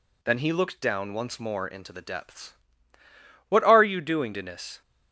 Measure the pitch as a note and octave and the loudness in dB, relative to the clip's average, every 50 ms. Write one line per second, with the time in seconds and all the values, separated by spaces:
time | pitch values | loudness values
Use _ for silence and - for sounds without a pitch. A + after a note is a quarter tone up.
0 | _ _ _ _ _ A#2+ A#2+ B2 C#3+ D#3+ E3 E3+ F#3 F3+ - _ - A#2+ G#2 G2 | _ _ _ _ _ -2 -2 0 0 -2 0 0 -2 -2 -4 _ -2 -2 0 0
1 | G2+ G2+ G2+ A2 A#2+ B2 - - A#2 A2 G#2+ F#2+ F#2+ - - F#2+ F#2 - F2 F2+ | -4 -4 -6 -6 -6 -6 -8 -8 -6 -6 -4 -4 -6 -6 -8 -14 -16 -16 -16 -16
2 | E2+ - F#2 D#2+ - - - - - - _ _ _ _ _ _ _ _ - _ | -12 -10 -10 -10 -10 -14 -20 -18 -20 -20 _ _ _ _ _ _ _ _ -20 _
3 | - - - - - - - - _ _ F#3+ A3 - F#3+ A3+ A3 G#3+ G3+ F#3+ F3+ | -20 -20 -20 -20 -20 -20 -20 -20 _ _ 2 4 8 8 8 8 8 6 0 -6
4 | D3+ D3+ E3 D#3 C3+ A2 G2+ G2 F#2 F2+ F2 F2 - - - - _ _ _ _ | -4 -2 -2 -2 -2 -2 -4 -8 -8 -8 -12 -12 -14 -14 -16 -18 _ _ _ _
5 | _ _ | _ _